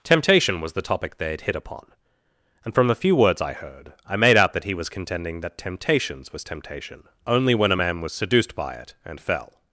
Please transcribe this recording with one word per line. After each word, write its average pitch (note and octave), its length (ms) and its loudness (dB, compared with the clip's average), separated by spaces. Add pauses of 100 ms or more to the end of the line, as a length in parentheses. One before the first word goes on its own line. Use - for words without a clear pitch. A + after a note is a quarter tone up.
Temptation D#3 580 4
was E2 120 -6
the F#2+ 80 -2
topic - 360 -4
they D#2+ 140 -6
had D#2 100 -8
hit - 140 -4
upon, - 320 -12 (760)
and A#2 80 -8
from B2 140 4
the A#2+ 80 0
few F#3 200 0
words G2+ 260 4
I C#2+ 120 -4
heard C2+ 400 -16 (140)
I G2 80 -4
made A2+ 220 6
out F#2+ 160 6
that F2 100 -4
he G2 100 -6
was E2+ 160 -6
contending E2+ 520 -8
that E2+ 160 -10
temptations F2+ 760 -4
was D2+ 100 -12
temptation - 600 -12 (240)
only B2 280 4
when G#2 160 4
a F#2 60 2
man F2 260 0
was D#2+ 120 -6
seduced A2 420 0
by C2+ 200 -6
it A#1+ 200 -16 (100)
and D#2+ 160 -12
fell. C#2+ 400 -6 (120)